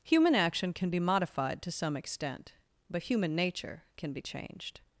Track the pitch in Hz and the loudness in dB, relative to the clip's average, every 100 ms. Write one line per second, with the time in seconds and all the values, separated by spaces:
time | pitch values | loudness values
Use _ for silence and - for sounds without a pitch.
0 | - 320 330 254 170 - 185 - 185 175 | 4 6 8 6 4 2 -4 -2 0 2
1 | 175 190 175 - 135 - 175 - 160 143 | 2 2 0 -2 -4 -4 -8 -4 -4 -4
2 | - - 147 - - _ _ _ _ 175 | -6 -8 -6 -8 -14 _ _ _ _ -8
3 | - 240 170 160 180 - - 160 _ - | 0 0 2 0 0 -2 -10 -14 _ -10
4 | 151 131 - - - - - - _ _ | -8 -8 -8 -10 -10 -12 -14 -14 _ _